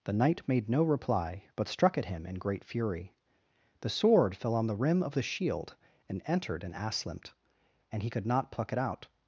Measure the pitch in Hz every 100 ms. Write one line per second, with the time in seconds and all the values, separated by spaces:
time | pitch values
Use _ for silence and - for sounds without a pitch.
0 | - 104 135 - - 127 107 127 160 143
1 | - 104 85 90 - - 107 - 185 165
2 | 92 87 82 92 98 101 - 120 113 85
3 | 92 _ _ _ _ _ _ _ - -
4 | 214 214 104 87 120 113 113 104 143 180
5 | 151 139 - - 175 82 - - _ _
6 | _ 98 - 180 - 80 92 85 107 -
7 | - 82 - _ _ _ _ _ _ 107
8 | 113 117 104 123 - - 110 113 127 -
9 | - _